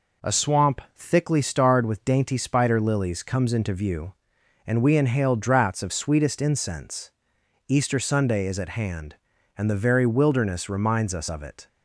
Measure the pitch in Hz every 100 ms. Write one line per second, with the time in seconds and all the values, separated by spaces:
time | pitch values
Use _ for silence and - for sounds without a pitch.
0 | _ _ - - - 147 143 131 - _
1 | - 170 165 160 131 - 127 127 113 107
2 | - 131 131 127 - 123 123 113 110 107
3 | 92 85 - 131 123 117 107 92 101 82
4 | 87 - _ _ _ _ - 113 139 156
5 | 135 131 135 120 110 131 104 - 95 -
6 | - 151 147 - 147 143 - 80 65 -
7 | - _ _ _ _ _ - 139 - 135
8 | - 143 135 104 95 95 85 - 104 85
9 | 76 - _ _ _ - 107 101 120 127
10 | 123 117 151 127 107 90 - 98 107 113
11 | 107 90 76 78 71 - - _